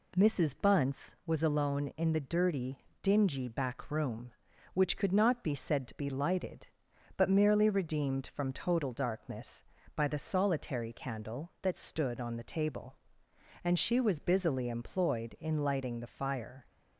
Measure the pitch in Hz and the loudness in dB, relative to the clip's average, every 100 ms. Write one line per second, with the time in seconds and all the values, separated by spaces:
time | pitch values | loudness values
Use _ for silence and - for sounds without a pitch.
0 | _ 180 208 - 156 - 202 196 135 139 | _ 4 4 4 0 2 4 4 2 -2
1 | - - - 156 160 147 143 139 143 - | -10 -10 -4 0 2 2 0 0 -4 -2
2 | 165 156 139 170 180 147 127 139 _ _ | 0 0 0 0 2 0 -4 -8 _ _
3 | 196 208 202 135 123 117 131 - - 151 | 2 4 4 2 -4 -2 -4 -4 -4 -2
4 | 143 113 123 _ _ _ - 185 185 - | -2 -4 -10 _ _ _ -8 0 0 0
5 | 185 196 226 240 160 143 - 143 127 - | 0 4 2 2 -2 -4 0 -2 -2 -6
6 | 139 135 147 185 - - - _ _ _ | -4 -2 0 0 -4 -12 -20 _ _ _
7 | - - 190 196 208 208 214 196 170 151 | -18 -2 2 6 6 6 4 2 0 0
8 | 143 135 - - 135 131 - 170 139 120 | 0 -2 -4 -4 -4 -2 0 0 0 -2
9 | 127 110 - 107 - - _ - - - | -4 -4 -8 -8 -8 -12 _ -20 -12 -2
10 | 147 147 - 185 202 156 - 127 117 - | -2 -2 -2 0 2 0 -2 -4 -4 -6
11 | 127 110 107 123 170 _ 190 - - - | -6 -6 -6 -8 -8 _ -2 -2 -6 -2
12 | 135 120 117 117 - 165 156 127 123 - | -2 -2 -4 -6 -6 -2 -2 -2 -12 -16
13 | _ - _ _ - - 175 175 - 247 | _ -20 _ _ -20 -6 0 2 4 2
14 | 233 160 - 190 175 131 120 117 - 190 | 2 0 2 2 2 0 -2 -4 -4 0
15 | 175 120 113 - 156 156 143 139 127 117 | 0 0 -4 -8 -2 0 0 0 -2 -6
16 | 117 - 135 135 113 131 - _ _ | -8 -6 -4 -4 -6 -14 -20 _ _